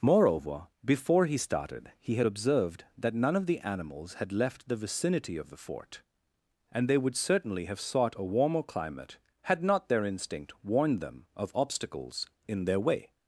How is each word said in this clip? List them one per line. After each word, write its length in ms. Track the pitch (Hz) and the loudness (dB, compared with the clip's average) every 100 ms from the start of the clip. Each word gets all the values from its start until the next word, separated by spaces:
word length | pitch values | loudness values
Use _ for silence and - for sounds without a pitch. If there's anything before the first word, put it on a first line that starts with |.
Moreover, 640 | 123 196 156 80 73 71 87 _ | 6 6 6 4 -4 -8 -10 _
before 440 | 117 139 - 175 170 | 0 0 4 4 4
he 100 | 147 | 0
started, 540 | - 76 71 60 - _ | 0 -2 -4 -12 -14 _
he 160 | - | -2
had 120 | 113 | 2
observed 600 | 113 101 117 143 90 85 - - | 2 2 2 2 2 -4 -18 -4
that 180 | 117 | -2
none 200 | 117 127 | 2 2
of 120 | 190 180 | 2 0
the 120 | 170 | -2
animals 560 | 101 98 78 71 87 | -2 -4 -6 -10 -12
had 180 | - 92 | -8 -4
left 360 | 101 127 - - | 0 0 -2 -6
the 80 | 117 | -4
vicinity 600 | 107 - 180 175 - 82 | -4 -2 0 0 -2 -8
of 140 | 73 | -8
the 60 | - | -14
fort, 460 | - 69 - - _ _ _ _ _ _ _ | -10 -10 -10 -20 _ _ _ _ _ _ _
and 180 | 117 123 | -2 2
they 80 | 139 | 2
would 200 | 131 - | 2 -2
certainly 480 | - 190 117 92 | 0 0 0 -6
have 160 | 87 98 | -4 -8
sought 340 | - 135 117 - | -2 0 0 -2
a 60 | |
warmer 380 | 95 107 147 165 | -2 2 2 0
climate 560 | - - 80 67 64 - _ _ | -4 -6 -6 -8 -14 -18 _ _
had 200 | - 180 | -2 0
not 260 | 127 101 _ | 2 0 _
their 160 | 117 | 2
instinct 480 | 104 95 - 78 73 - | 2 -4 -6 -8 -10 -14
warned 360 | 98 120 156 110 | -2 2 2 0
them 260 | 73 65 _ | -4 -12 _
of 160 | - 101 | -8 -4
obstacles 720 | - 139 - - 76 62 - - _ - | -2 -2 -2 -6 -8 -10 -10 -12 _ -6
in 180 | 101 | -2
their 140 | 90 98 | 0 2
way. 320 | 123 - - _ | 2 -2 -4 _